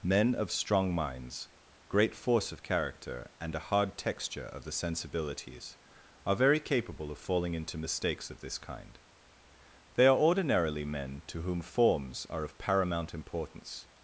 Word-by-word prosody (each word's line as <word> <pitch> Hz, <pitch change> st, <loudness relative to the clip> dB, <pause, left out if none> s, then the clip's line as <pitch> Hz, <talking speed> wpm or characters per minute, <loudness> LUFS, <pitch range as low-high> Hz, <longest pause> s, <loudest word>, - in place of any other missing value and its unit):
Men 100 Hz, +7 st, +5 dB
of 110 Hz, -5 st, -2 dB
strong 95 Hz, -1 st, +2 dB
minds, 65 Hz, -6 st, -5 dB, 0.4 s
great 105 Hz, +2 st, +4 dB
force 120 Hz, -4 st, +1 dB
of -, -, -14 dB
character, -, -, -3 dB
and 80 Hz, -1 st, -6 dB
a 80 Hz, -, -5 dB
hard 100 Hz, -1 st, +2 dB
texture -, -, -3 dB
of -, -, -11 dB
the -, -, -9 dB
sensibilities, 80 Hz, -6 st, -4 dB, 0.5 s
are 100 Hz, +1 st, +2 dB
very 140 Hz, +4 st, +7 dB
capable 120 Hz, -, -2 dB
of -, -, -10 dB
falling 90 Hz, -2 st, -1 dB
into 80 Hz, -1 st, -5 dB
mistakes 80 Hz, 0 st, -2 dB
of -, -, -13 dB
this -, -, -5 dB
kind. -, -, -13 dB, 1.0 s
They 130 Hz, -, +9 dB
are 135 Hz, -, +9 dB
ordinarily 130 Hz, -, +3 dB
men 70 Hz, -2 st, -6 dB
to 85 Hz, -, -6 dB
whom 90 Hz, 0 st, -2 dB
forms 85 Hz, -, +2 dB
are 80 Hz, -2 st, -3 dB
of 70 Hz, -3 st, -15 dB
paramount 90 Hz, -4 st, +1 dB
importance. 80 Hz, -2 st, -8 dB
85 Hz, 155 wpm, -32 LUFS, 75-100 Hz, 1.0 s, They